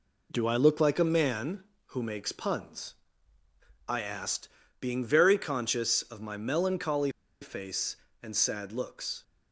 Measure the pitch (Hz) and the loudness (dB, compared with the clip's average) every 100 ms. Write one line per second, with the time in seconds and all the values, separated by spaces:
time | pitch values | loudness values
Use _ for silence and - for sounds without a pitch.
0 | _ _ _ 120 113 120 147 147 151 147 | _ _ _ 0 2 6 6 8 2 4
1 | 165 165 143 110 127 196 - _ _ 131 | 2 4 2 0 -4 -6 -12 _ _ -6
2 | 113 107 - - 202 135 85 - - - | -4 -6 -8 -4 -2 -2 -4 -14 -14 -18
3 | _ _ _ _ _ _ _ - - 120 | _ _ _ _ _ _ _ -18 -6 -4
4 | 104 101 95 - - _ _ _ 123 123 | -4 -6 -6 -6 -8 _ _ _ -4 -4
5 | 113 151 185 202 - 131 113 120 113 - | 2 6 6 4 0 -2 -2 -2 0 -2
6 | - 104 107 104 113 151 185 185 165 147 | -2 -12 -8 -6 -2 0 0 0 -2 0
7 | 143 - _ _ - 104 95 - - - | -2 -4 _ _ -12 -10 -6 -6 -6 -8
8 | _ _ 113 107 - 104 98 113 110 - | _ _ -6 -2 0 -2 -6 -6 -6 -8
9 | - - _ _ _ | -10 -10 _ _ _